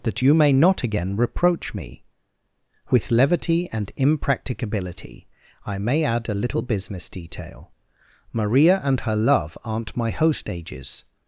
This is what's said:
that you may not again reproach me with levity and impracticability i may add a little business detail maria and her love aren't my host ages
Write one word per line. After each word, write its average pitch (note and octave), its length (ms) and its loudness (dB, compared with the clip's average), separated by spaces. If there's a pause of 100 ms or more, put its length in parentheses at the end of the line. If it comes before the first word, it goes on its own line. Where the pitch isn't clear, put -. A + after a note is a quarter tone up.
that A#2 200 0
you C3+ 120 6
may D3+ 200 6
not D#3 300 4
again G2 340 -2
reproach E3 580 0
me D#2 280 -8 (880)
with B2 200 2
levity E3 600 2
and G#2+ 260 -4
impracticability A#2 1300 -2 (380)
i G2+ 120 -4
may B2 260 0
add A#2 260 -2
a G#2 60 -2
little A#2 280 -2
business G2 460 -2
detail E2 640 -10 (640)
maria C3 500 4
and C3+ 180 0
her A2 140 0
love A2 480 0
aren't A2+ 340 -4
my A#2 140 0
host - 380 0
ages E2 560 -8 (220)